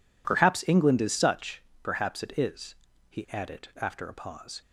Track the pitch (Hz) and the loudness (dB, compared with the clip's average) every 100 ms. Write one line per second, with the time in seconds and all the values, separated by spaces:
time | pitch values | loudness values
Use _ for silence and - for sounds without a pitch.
0 | _ _ - 101 180 - - 180 147 127 | _ _ -2 4 4 4 2 6 6 4
1 | 107 - 151 90 - - _ - - - | 0 2 2 0 -10 -16 _ -10 -6 -2
2 | 101 - - - 117 - - - _ _ | -4 -4 -8 -2 -2 -4 -20 -20 _ _
3 | _ - - 107 90 - - - 101 - | _ -12 -8 -8 -8 -12 -16 -8 -8 -8
4 | 85 87 95 82 - - _ | -14 -12 -14 -14 -14 -16 _